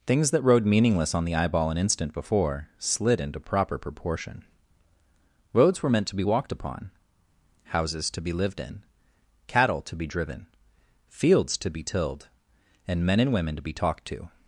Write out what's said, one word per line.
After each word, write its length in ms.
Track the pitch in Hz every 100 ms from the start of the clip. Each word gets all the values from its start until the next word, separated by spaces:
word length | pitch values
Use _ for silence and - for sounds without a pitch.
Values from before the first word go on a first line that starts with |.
| -
Things 240 | 135 151
that 120 | 160
rode 220 | 127 120
meaningless 480 | 104 104 117 95 78
on 120 | 87
the 100 | 85
eyeball 340 | 82 82 82 80
an 80 | 80
instant 360 | 98 - 76
before 540 | 80 - 107 78 71 76 _
slid 420 | - - 107 110
into 180 | 71 -
proper 380 | - 98 95 71
proportion. 640 | - 76 87 82 - - _ _ _ _ _ _ _ _ _ _ _
Roads 300 | 107 160 185
were 60 | 143
meant 180 | 110 101
to 80 |
be 80 | 98
walked 300 | 95 113 -
upon, 380 | - 73 - - _ _ _ _ _ _ _
houses 460 | _ 82 80 80 78
to 100 | -
be 100 | 85
lived 280 | 85 98 98
in, 240 | 65 101 _ _ _ _ _ _ -
cattle 360 | 123 127 80
to 140 | - 82
be 100 | 80
driven, 400 | 87 78 67 - _ _ _ _ _ _
fields 500 | - 143 180 69 -
to 120 | 98
be 140 | 80
tilled, 440 | - 98 73 67 - _ _ _ _ _ -
and 160 | 87
men 160 | 87 101
and 120 | 135
women 240 | 110 80 76
to 60 |
be 100 | 78
talked 340 | - 87 78
to. 240 | - 76 82 _